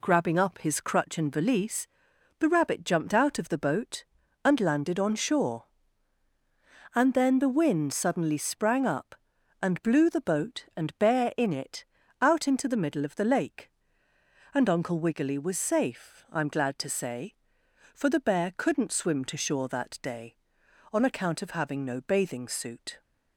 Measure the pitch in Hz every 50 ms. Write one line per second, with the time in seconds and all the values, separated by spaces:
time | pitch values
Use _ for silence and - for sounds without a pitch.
0 | - - 180 170 170 175 160 175 196 190 - - - 160 143 - _ - - 180
1 | 151 - - 170 160 147 131 151 156 240 262 190 196 214 - - - _ _ _
2 | _ _ _ _ _ _ _ _ - 302 349 - 214 - - - 170 - 180 160
3 | - 185 208 220 277 294 - - 185 - 170 147 - 139 147 202 262 _ - -
4 | - _ _ _ _ _ _ _ _ 269 294 254 202 170 147 147 143 175 175 196
5 | 196 214 214 214 - - - - - 127 117 117 - _ _ _ _ _ _ _
6 | _ _ _ _ _ _ _ _ _ _ _ _ _ _ - - - - - 240
7 | 254 269 247 262 254 262 262 262 285 269 247 302 339 302 196 156 151 139 - -
8 | - 180 170 180 165 156 151 143 - - - _ 214 214 240 269 269 220 151 -
9 | - _ - _ _ _ _ _ _ _ _ _ - 190 180 - - 226 233 294
10 | 320 339 - 330 - - 160 147 156 233 _ - - _ _ - 160 147 - _
11 | 214 214 247 254 240 240 - - 240 208 156 131 - - - - - _ _ _
12 | _ _ _ _ 254 285 330 320 - 277 269 247 - 254 254 220 165 143 - 147
13 | 143 147 - - 208 226 269 240 151 - _ - - _ _ _ _ _ _ _
14 | _ _ _ _ _ _ _ _ - - - 285 262 196 170 170 165 - 180 160
15 | 156 170 151 - 143 135 139 143 139 180 190 - - - 330 320 226 131 117 -
16 | - - - - - _ - 160 151 147 - 156 143 139 139 - - 143 - -
17 | - 123 120 120 143 208 _ _ _ _ _ _ _ _ _ _ - - _ -
18 | - 285 285 311 _ 233 190 175 170 185 - - - 320 311 - 220 - - -
19 | - 185 151 139 131 - - 147 - - 156 135 131 127 - 123 123 - - -
20 | - 143 120 117 117 117 _ _ _ _ _ _ _ _ _ _ _ - - 214
21 | 254 262 - - 190 175 156 - 202 - - 170 147 - 143 139 139 131 123 131
22 | - - 196 196 196 - - 123 123 117 - - - 120 117 - _ - - -
23 | _ _ _ _ _ _ _